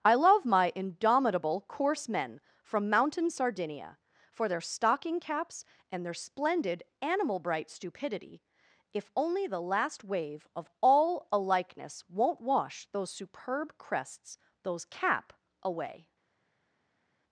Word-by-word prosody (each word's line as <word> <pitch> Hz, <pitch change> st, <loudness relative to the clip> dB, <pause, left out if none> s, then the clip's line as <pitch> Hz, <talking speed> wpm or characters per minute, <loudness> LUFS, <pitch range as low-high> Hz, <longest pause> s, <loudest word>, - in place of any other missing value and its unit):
I 215 Hz, +2 st, +9 dB
love 380 Hz, -, +8 dB
my 185 Hz, -6 st, +5 dB
indomitable 190 Hz, -2 st, +2 dB
coarse 290 Hz, -1 st, -1 dB
men 120 Hz, -, -3 dB, 0.2 s
from 210 Hz, -2 st, -1 dB
mountain 300 Hz, +10 st, +4 dB
Sardinia, 185 Hz, -, -4 dB, 0.3 s
for 225 Hz, -1 st, -1 dB
their 175 Hz, -3 st, -2 dB
stocking 270 Hz, -, +1 dB
caps 315 Hz, +1 st, -5 dB, 0.3 s
and 175 Hz, -1 st, -5 dB
their 170 Hz, -, -5 dB
splendid, 295 Hz, -, -1 dB, 0.2 s
animal 325 Hz, -, +1 dB
bright 160 Hz, -2 st, -3 dB
stupidity. 230 Hz, +11 st, -8 dB, 0.5 s
If 205 Hz, -1 st, -6 dB
only 345 Hz, +8 st, +1 dB
the 255 Hz, -, -4 dB
last 200 Hz, -, -1 dB
wave 160 Hz, -7 st, -5 dB
of 170 Hz, -2 st, -9 dB
all 305 Hz, +6 st, +6 dB
alikeness 190 Hz, -6 st, 0 dB
won't 235 Hz, -, +1 dB
wash 270 Hz, +3 st, -1 dB
those 195 Hz, -3 st, -3 dB
superb 260 Hz, -, -7 dB
crests, -, -, -6 dB, 0.2 s
those 175 Hz, -3 st, -5 dB
cap, 370 Hz, -1 st, 0 dB, 0.3 s
away. -, -, -6 dB
215 Hz, 120 wpm, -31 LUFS, 180-295 Hz, 0.5 s, I